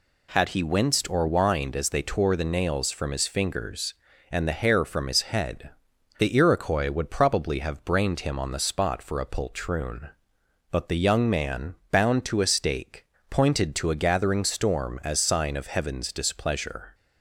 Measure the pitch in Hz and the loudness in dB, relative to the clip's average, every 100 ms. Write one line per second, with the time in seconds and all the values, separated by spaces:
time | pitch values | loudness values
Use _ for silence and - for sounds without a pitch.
0 | _ _ _ 95 92 98 80 90 135 - | _ _ _ 0 2 0 2 2 2 0
1 | - 87 80 85 98 85 67 69 73 73 | 0 0 2 4 4 2 -2 -2 -2 -2
2 | - - 98 90 82 87 90 71 67 - | -2 0 2 2 0 0 0 0 -4 -4
3 | 71 69 - 98 95 64 101 - - - | -4 -2 -2 -2 -2 -4 -8 -8 -8 -10
4 | _ _ _ 87 80 71 117 107 76 82 | _ _ _ -2 -2 0 2 2 2 -4
5 | 67 65 - 110 69 - - - _ _ | 0 -2 0 -4 -4 -8 -16 -20 _ _
6 | _ _ 107 123 170 120 - 76 71 73 | _ _ 2 6 4 4 0 0 0 -2
7 | 78 - 139 101 78 71 76 71 - 90 | -4 2 4 4 0 -2 -4 -6 0 2
8 | 101 85 76 69 67 67 - - 95 62 | 2 -2 -4 -4 -4 -4 -4 0 0 -2
9 | - 69 67 - 65 - - 85 64 60 | -6 -6 -4 -4 -4 -8 -4 -2 -2 -8
10 | - _ _ _ _ _ _ 87 - 85 | -14 _ _ _ _ _ _ -2 0 2
11 | 95 110 117 87 71 64 76 - _ 95 | 4 4 4 2 0 -4 -8 -12 _ 2
12 | 110 127 - 107 95 - 80 65 - - | 4 0 0 0 2 0 0 -2 -6 -20
13 | _ _ _ - 139 143 85 - 82 78 | _ _ _ 2 2 4 0 0 -2 2
14 | 87 92 98 98 98 - 110 78 62 62 | 2 2 2 2 0 0 0 2 -2 -6
15 | 78 73 - 85 73 69 - 92 73 65 | -4 -2 0 0 0 -2 -4 -4 -4 -6
16 | 60 - - - 80 71 - - - _ | -6 -4 -6 -2 -4 -2 -6 -12 -16 _
17 | _ _ | _ _